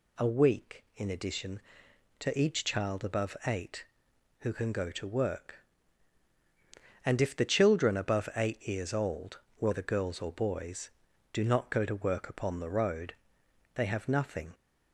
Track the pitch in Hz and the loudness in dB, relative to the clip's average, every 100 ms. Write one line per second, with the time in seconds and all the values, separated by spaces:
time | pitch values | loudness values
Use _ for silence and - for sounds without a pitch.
0 | _ - 120 120 143 98 _ - _ - | _ -2 0 6 6 6 _ -20 _ -6
1 | 104 90 98 - 95 98 - - - _ | -4 -2 -4 -4 -8 -10 -14 -20 -20 _
2 | _ _ - 135 151 - - 113 101 98 | _ _ -2 2 0 0 -2 -2 -2 -2
3 | 104 104 98 - - 104 87 - - _ | -2 -2 -2 -4 -2 -2 -4 -14 -16 _
4 | _ _ _ _ 123 107 113 107 87 - | _ _ _ _ -6 -2 -2 -2 -4 -6
5 | 98 120 120 82 - - _ _ _ _ | -4 0 0 -2 -12 -20 _ _ _ _
6 | _ _ _ _ _ _ _ - - - | _ _ _ _ _ _ _ -20 -20 -6
7 | - 127 139 - 120 - 202 208 123 98 | 0 2 2 2 2 6 6 8 4 2
8 | 95 107 - 113 113 107 - 98 87 110 | 2 0 0 -2 -2 -2 -6 -4 -2 -2
9 | 104 78 92 - _ _ 110 98 - 104 | -2 -2 -10 -16 _ _ 0 0 0 0
10 | 92 87 87 - 110 82 87 92 - _ | 0 -4 -8 -2 -2 -2 -8 -10 -14 _
11 | _ _ _ - 110 123 - 117 104 104 | _ _ _ -2 2 2 2 0 0 0
12 | 101 90 - - 101 87 85 101 107 80 | 0 -2 -4 -6 -4 -4 -2 0 0 -2
13 | 87 - _ _ _ _ _ - 104 110 | -8 -14 _ _ _ _ _ -4 -2 -2
14 | - 139 139 - 80 - _ _ _ | 0 0 0 -8 -10 -16 _ _ _